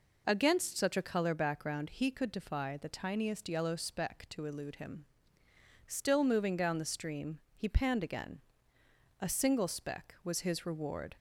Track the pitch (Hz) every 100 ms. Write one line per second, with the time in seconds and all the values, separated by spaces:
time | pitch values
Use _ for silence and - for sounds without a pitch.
0 | _ _ - 208 285 359 - - 190 190
1 | - 180 170 160 147 147 151 147 147 -
2 | 262 262 247 190 - 147 135 143 160 -
3 | 185 214 220 214 - 160 165 165 - -
4 | 165 - - - 151 147 143 - 147 165
5 | 143 _ _ _ _ - - - - -
6 | - 277 277 220 202 180 175 165 160 -
7 | 165 147 147 160 _ - 214 - 262 247
8 | 165 123 - - _ _ _ _ _ _
9 | _ _ 185 - 269 269 175 - - -
10 | - - 175 170 185 165 175 156 147 85
11 | 73 -